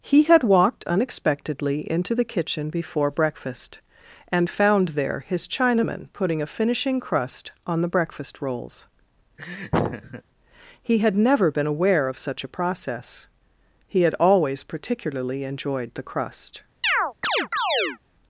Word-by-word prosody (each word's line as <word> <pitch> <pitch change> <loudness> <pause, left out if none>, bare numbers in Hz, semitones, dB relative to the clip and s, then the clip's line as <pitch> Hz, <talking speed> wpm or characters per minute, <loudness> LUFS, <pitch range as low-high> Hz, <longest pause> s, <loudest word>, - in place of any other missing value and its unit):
He 290 +1 +6
had 330 +1 +7
walked 195 0 +4
unexpectedly 150 - -1
into 180 +7 -1
the 240 0 +1
kitchen 160 -7 -3
before 155 -3 -1
breakfast, 145 -4 -3 0.5
and 175 -1 +2
found 205 -2 +3
there 145 -2 -3
his 180 -2 -1
Chinaman 245 -3 0
putting 170 -5 -1
a 150 - -2
finishing 245 - 0
crust 130 - -3
on 170 -1 -1
the 175 0 -2
breakfast 165 -6 -3
rolls. 125 - -7 2.0
He 230 -1 +2
had 215 -2 +2
never 215 - +4
been 145 0 -1
aware 155 -1 +2
of 130 - -6
such 135 -2 -6
a 135 - -12
process. 180 0 -5 0.6
He 185 -3 +2
had 165 -2 +3
always 165 -7 +4
particularly 140 - -5
enjoyed 135 -3 -5
the - - -9
crust. - - -7
170 Hz, 125 wpm, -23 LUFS, 145-205 Hz, 2.0 s, had